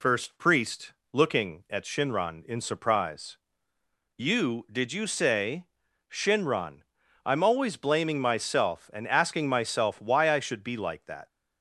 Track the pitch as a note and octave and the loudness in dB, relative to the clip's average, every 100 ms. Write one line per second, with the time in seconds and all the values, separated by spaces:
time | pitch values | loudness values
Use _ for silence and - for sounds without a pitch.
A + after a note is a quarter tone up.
0 | C3 A#2+ - _ E3+ D3+ A2 - - _ | 2 0 -2 _ 2 2 0 -8 -14 _
1 | _ B2 D3+ C3 G2 D#2+ _ G2+ - - | _ 2 4 2 -2 -8 _ -8 -4 -2
2 | C#3+ G#2+ E2+ D#2+ - A#2 - G#2+ A#2 G#2+ | 0 0 -2 -6 -8 -8 -6 -4 2 2
3 | E2+ D2+ - - _ _ _ _ _ _ | 2 -6 -16 -18 _ _ _ _ _ _
4 | _ - B2+ A#3+ D3+ A#2 - A2 B2 F3 | _ -6 -2 0 0 -2 -6 -4 -4 -4
5 | A3 - D#3 G#2+ G2+ D#3+ - _ _ _ | -4 0 2 2 0 -4 -12 _ _ _
6 | _ - G3 G#3+ D#3+ G#2+ E2 C#2+ _ _ | _ -4 0 2 2 -2 -2 -12 _ _
7 | _ _ - C#3+ G3 B3+ B3+ C#3+ C#3 D#3 | _ _ -2 2 4 2 0 -2 0 2
8 | D#3+ D3 B2+ A2+ - C#3+ G2+ D#2+ - G#2+ | 2 0 0 0 0 2 2 -2 -10 -12
9 | G2 C3+ E3+ E3+ D3 B2 A2+ - G#2+ - | 0 2 2 -2 0 0 0 0 0 -2
10 | G#2 C3+ D#3+ D3 - A2+ A2+ A#2+ F2+ D#2 | 0 2 4 2 -2 -8 -6 -6 -6 -6
11 | - D2 - _ _ _ | -12 -14 -16 _ _ _